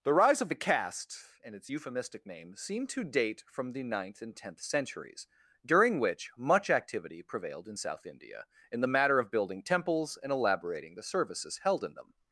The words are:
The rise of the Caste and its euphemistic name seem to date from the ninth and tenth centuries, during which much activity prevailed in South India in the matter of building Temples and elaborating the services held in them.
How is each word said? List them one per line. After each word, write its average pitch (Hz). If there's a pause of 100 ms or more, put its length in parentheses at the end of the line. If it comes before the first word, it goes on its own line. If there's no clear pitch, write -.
The 143
rise 254
of 196
the 156
Caste - (200)
and 113
its 98
euphemistic 123
name 87
seem 226
to 254
date 120
from 127
the 131
ninth 104
and 113
tenth 92
centuries, - (380)
during 185
which 98
much 160
activity 87
prevailed 87
in 107
South 78
India 62 (240)
in 120
the 127
matter 139
of 113
building 95
Temples 170
and 139
elaborating 87
the 104
services -
held 185
in 76
them. - (180)